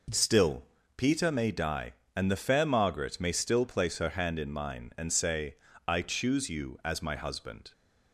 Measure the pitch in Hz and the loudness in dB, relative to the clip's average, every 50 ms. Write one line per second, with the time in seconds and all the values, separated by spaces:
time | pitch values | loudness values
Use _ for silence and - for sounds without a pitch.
0 | _ - 113 - - - 113 110 92 78 65 58 - _ _ _ _ _ _ - | _ -4 0 0 2 6 8 6 6 6 2 -4 -10 _ _ _ _ _ _ 0
1 | 127 139 160 - 175 165 151 123 113 110 90 82 82 78 76 67 60 58 - _ | 2 2 2 4 2 0 2 2 0 0 0 0 -2 -2 -2 -4 -6 -8 -14 _
2 | _ _ _ 95 95 95 98 - - - 131 143 160 156 131 113 101 92 78 73 | _ _ _ 0 0 0 0 0 0 2 2 2 4 2 4 4 2 2 0 -2
3 | 69 64 - - 90 87 82 - - - 117 120 127 - - 101 90 85 - - | -6 -6 -6 -4 -4 -2 -2 -2 0 2 2 2 2 0 0 0 0 0 0 -2
4 | 87 76 - 95 90 85 82 80 76 69 73 73 73 71 65 62 60 60 - - | -2 -2 0 0 -2 -2 -2 -2 -4 -4 -4 -6 -6 -6 -6 -10 -12 -14 -10 -8
5 | 82 82 - - - 85 82 78 76 71 - _ _ - - - _ - 85 90 | -4 -2 0 0 0 0 0 0 -4 -6 -8 _ _ -20 -20 -8 _ 0 0 0
6 | 87 - - - - 123 135 139 135 - 82 76 69 65 - - - 80 82 - | 0 -2 -4 -2 0 0 0 0 -2 -4 -4 -6 -6 -6 -10 -8 -4 -4 -4 -2
7 | 82 78 73 - - 73 65 - - 62 55 53 - - _ _ _ _ _ _ | -4 -4 -4 -4 -4 -6 -6 -6 -10 -12 -14 -14 -18 -20 _ _ _ _ _ _
8 | _ _ | _ _